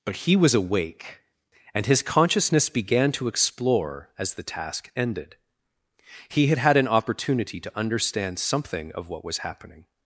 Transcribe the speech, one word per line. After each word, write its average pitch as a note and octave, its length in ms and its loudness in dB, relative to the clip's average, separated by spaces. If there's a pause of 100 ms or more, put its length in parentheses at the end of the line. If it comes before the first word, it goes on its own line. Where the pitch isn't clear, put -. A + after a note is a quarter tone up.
But G2 120 -6
he F3 180 4
was E3 180 6
awake. F#2 640 -2 (540)
And G#2 120 -2
his C3 160 4
consciousness D#3+ 680 2
began B2 440 2
to B2+ 140 -6
explore G2 880 -2
as F#2+ 160 -4
the - 100 -12
task - 520 -8
ended. A2+ 420 -4 (880)
He D3 200 2
had D3+ 100 2
had C#3+ 180 4
an C3+ 120 6
opportunity A2 760 0
to - 160 -10
understand G#2+ 640 -2
something E2+ 520 -4
of F2 160 -10
what E2 160 -10
was E2 160 -6
happening. E2 460 -12 (200)